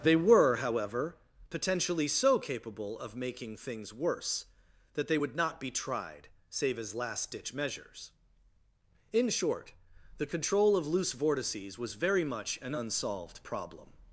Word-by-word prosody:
They 160 +1 +8
were, 165 - +8
however, 120 +8 -2 0.3
potentially 175 -2 +1
so 260 - +5
capable 110 -2 -6
of 110 - -10
making 125 -3 -6
things 110 -6 -9
worse - - -1 0.5
that 145 - -2
they 160 - +3
would 145 -2 -1
not 165 -1 0
be 130 -1 -6
tried - - -4 0.2
save 125 -3 -1
as 110 -1 -6
last 120 0 -3
ditch - - -7
measures. - - -6 1.0
In 235 +2 +4
short, - - 0 0.4
the 150 - -2
control 195 +7 +4
of 165 -5 -1
loose 180 +3 +1
vortices 130 -10 -1
was 120 -1 -5
very 180 0 +3
much 140 - -3
an 130 +3 -5
unsolved 100 - -3
problem. - - -9
145 Hz, 145 wpm, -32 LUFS, 115-170 Hz, 1.0 s, They